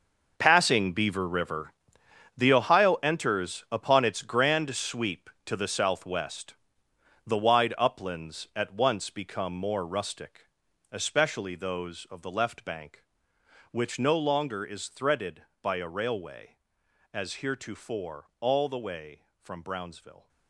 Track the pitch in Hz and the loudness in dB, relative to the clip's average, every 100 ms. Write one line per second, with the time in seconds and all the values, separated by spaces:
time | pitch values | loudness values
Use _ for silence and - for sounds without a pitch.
0 | _ _ _ _ 156 170 - 120 95 87 | _ _ _ _ 8 8 6 2 2 0
1 | 107 95 90 87 82 78 76 _ _ _ | 0 0 -2 -2 -2 -6 -8 _ _ _
2 | _ - - - 127 131 - 175 202 175 | _ -20 -20 0 4 4 6 6 6 4
3 | 147 165 127 101 90 - - 113 - 135 | 0 0 0 0 -2 -8 -6 -6 4 6
4 | 123 - - 120 135 156 147 123 - 120 | 6 -2 -2 2 4 2 -2 -6 -6 -2
5 | 113 82 - _ - 104 101 - 98 90 | -4 -4 -12 _ -8 -4 -2 0 0 0
6 | 92 90 76 - - _ _ _ _ _ | -4 -4 -4 -10 -16 _ _ _ _ _
7 | _ _ - 110 110 120 117 - 123 - | _ _ -4 2 6 6 4 2 0 0
8 | 95 85 80 - - 107 104 98 131 104 | -6 -6 -8 -12 -10 -6 -6 2 2 2
9 | - - 95 - 92 90 98 104 85 95 | -6 -10 -8 -4 -4 -2 -2 -2 -2 -4
10 | 101 - 87 _ _ _ _ _ _ 101 | -4 -10 -16 _ _ _ _ _ _ -6
11 | - 147 151 - 98 87 92 90 87 82 | -2 2 0 -2 -8 -6 -4 -4 -6 -10
12 | - 92 90 95 117 - - 80 78 - | -14 -12 -6 -2 -2 -4 -10 -10 -12 -20
13 | _ _ _ _ _ - _ 113 120 - | _ _ _ _ _ -20 _ -4 -2 0
14 | 131 165 147 143 147 104 104 98 - - | 2 2 2 0 0 -6 -8 -10 -12 -4
15 | 135 143 92 78 _ _ 101 92 87 90 | 0 0 -2 -10 _ _ -4 -4 -4 -4
16 | 117 107 80 62 53 _ _ _ _ _ | -4 -4 -8 -16 -20 _ _ _ _ _
17 | _ 110 92 - 135 131 - 98 - 110 | _ -8 -6 -6 -6 -6 -8 -14 -6 -6
18 | 87 73 - _ 120 139 143 127 104 85 | -6 -12 -18 _ 0 2 0 -4 -6 -8
19 | 76 71 _ _ - 87 85 92 87 82 | -12 -20 _ _ -14 -12 -8 -8 -8 -14
20 | - 87 _ _ | -20 -20 _ _